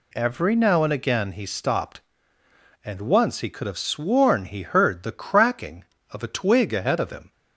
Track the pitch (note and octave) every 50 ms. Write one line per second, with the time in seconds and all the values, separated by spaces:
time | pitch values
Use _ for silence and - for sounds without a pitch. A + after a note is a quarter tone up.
0 | _ _ - A2+ A#2 A#2+ A#2+ - E3 G3 A#3 A#3 A3+ G#3+ F3+ E3 D#3 D3+ D3+ C3
1 | - C3+ B2 A#2 G2+ G2 F2 G2+ G2+ - - - - C3 A#2 F#2 D#2+ - - -
2 | _ _ _ _ _ _ _ _ _ _ _ _ _ _ _ _ _ G#2+ G2 F#2
3 | G2+ A#2 E3+ A3+ A#3+ F#3 - - - G#2 - - A2+ G#2 F#2 - - - - -
4 | D3+ F3+ A#3 C4+ C#4 C4 D#3+ G#2 F#2 F2+ G#2+ G2+ E2+ - - F#3 G3 C3 F#2 F2
5 | - A2+ - - - - - G3+ A3+ B3 B3 - - D2+ D2+ F2+ - _ _ _
6 | _ _ - - - - - - - F#3 F#3+ C4 A#3 C3 A2 G2 F2+ B2 D#3+ F3
7 | C3+ - - D2 D2+ - _ _ _ _ _